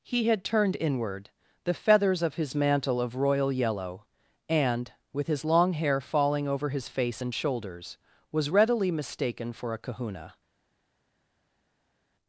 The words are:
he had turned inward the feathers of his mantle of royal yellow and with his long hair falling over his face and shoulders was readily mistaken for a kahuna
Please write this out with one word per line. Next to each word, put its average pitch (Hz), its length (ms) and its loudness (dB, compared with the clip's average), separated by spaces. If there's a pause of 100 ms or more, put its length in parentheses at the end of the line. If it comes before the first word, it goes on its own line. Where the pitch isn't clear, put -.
he 233 240 0
had 220 160 2
turned 208 340 2
inward 113 520 -2 (340)
the 175 120 0
feathers 190 480 4
of 160 100 0
his 151 220 -4
mantle 143 440 2
of 123 160 -2
royal 139 360 2
yellow 104 540 -2 (440)
and 127 420 0 (220)
with 143 140 -2
his 151 180 -2
long 170 280 4
hair 147 280 0
falling 143 460 0
over 139 220 -2
his 135 200 -6
face 123 320 -2
and 123 160 -6
shoulders 101 640 -6 (340)
was 151 200 -2
readily 208 420 4
mistaken 123 600 -4
for 117 200 -6
a 110 60 -6
kahuna 101 560 -8 (1900)